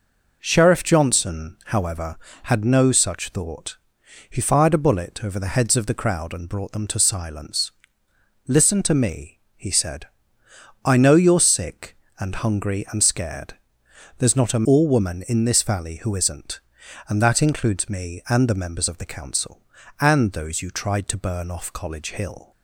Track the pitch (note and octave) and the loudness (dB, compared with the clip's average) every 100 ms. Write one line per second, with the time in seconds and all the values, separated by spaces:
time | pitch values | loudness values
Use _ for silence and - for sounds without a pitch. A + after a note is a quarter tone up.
0 | _ _ _ _ - - E3+ E3+ - E3 | _ _ _ _ 0 6 6 4 4 4
1 | C#3 - - D#2+ D#2+ - - A2+ F2 E2 | 4 2 -2 -8 -10 -14 -4 -2 -2 -6
2 | E2 - - - - A#2 A2+ C3 C3 A#2+ | -8 -10 -18 -18 -2 0 4 4 6 4
3 | G2 F2 - G2+ E2 D#2 - - _ _ | 0 -4 -8 -8 -8 -10 -14 -18 _ _
4 | _ - - B2 - C#3 D#3+ D#3+ D3 G2 | _ -20 -8 -6 2 4 4 4 2 0
5 | F2 - G#2+ G2 F#2+ B2+ A2+ B2+ G#2+ A2 | -4 -8 -8 -6 -2 0 2 0 0 -2
6 | A#2 E2+ E2 F2 F2 G2+ G2 G#2+ G#2 A2 | -2 -2 -6 -10 -8 -8 -6 -6 -6 0
7 | - G2 E2+ D2 D#2 - - _ _ _ | 0 0 -8 -12 -8 -6 -6 _ _ _
8 | _ _ _ _ - C3+ - G3+ F3+ D3+ | _ _ _ _ 0 2 4 0 2 0
9 | A2 E2 D2 _ _ _ B2 - - D2+ | 0 -6 -16 _ _ _ -4 -4 -4 -10
10 | - _ _ _ _ - - _ - B2+ | -16 _ _ _ _ -20 -20 _ 2 6
11 | C3+ D#3 F3+ F3 - - F2+ - - _ | 8 8 6 4 2 0 -4 -12 -20 _
12 | _ - F#2+ G2 A2+ G#2 G2+ G2 - G#2+ | _ -10 -8 -2 -2 -2 -2 -6 -6 0
13 | - - E2 C#2+ D2 - _ _ _ - | 0 0 -8 -10 -16 -20 _ _ _ -20
14 | - - B2 C3+ A#2 A#2 A2 C#3 D#3+ B2 | -20 -2 0 2 0 2 4 4 6 2
15 | F#2 F2+ F#2 A#2 A2+ A#2 - G2 E2 D#2+ | 0 -6 -2 0 2 0 0 -4 -4 -8
16 | A2+ F#2+ - C#2+ - - _ _ - - | -6 -2 -4 -6 -14 -16 _ _ -20 -20
17 | - G#2 A#2 A2+ D3+ C#3+ A#2 F#2+ - G2 | -4 2 2 4 0 2 -2 -2 -6 -8
18 | F2+ F2+ - A#2+ B2+ F#2+ F2 E2+ F2 E2+ | -8 -12 0 2 2 0 -4 -4 -6 -6
19 | - - C#2 - - - _ - - - | -12 -12 -6 -6 -6 -14 _ -20 -20 0
20 | C#3+ D3+ A2 E2 D#2 D#2+ F#2 - G#2 G2+ | 2 4 2 -2 -8 -8 -8 -8 -2 -2
21 | F#2+ G2 G2 F2 F2 F2 - - E2+ D#2 | -2 -6 -4 -6 -8 -10 -10 -10 -10 -10
22 | - - F#2+ - - _ | -10 -8 -8 -10 -20 _